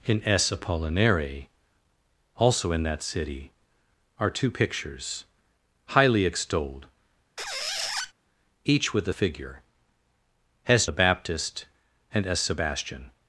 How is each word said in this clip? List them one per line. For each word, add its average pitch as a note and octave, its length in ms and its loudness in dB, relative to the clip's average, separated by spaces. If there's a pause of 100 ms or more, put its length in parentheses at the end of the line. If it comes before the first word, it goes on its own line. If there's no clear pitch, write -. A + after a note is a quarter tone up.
In G#2+ 220 2
S. G2+ 220 4
Apollinare, D#2+ 1000 0 (840)
also A#2 360 4
in E2 120 0
that D#2 200 -2
city, C#2+ 500 -8 (640)
are G#2 140 0
two - 180 -2
pictures, - 760 -4 (640)
highly B2 360 6
extolled, D2 640 -2 (1800)
each C#3+ 260 2
with G2+ 160 0
a F2+ 60 -2
figure, D2+ 540 -4 (1040)
S. B2 200 6
The - 60 -4
Baptist - 760 0 (460)
and G2+ 140 0
S. F2 140 0
Sebastian. D2 720 -4 (180)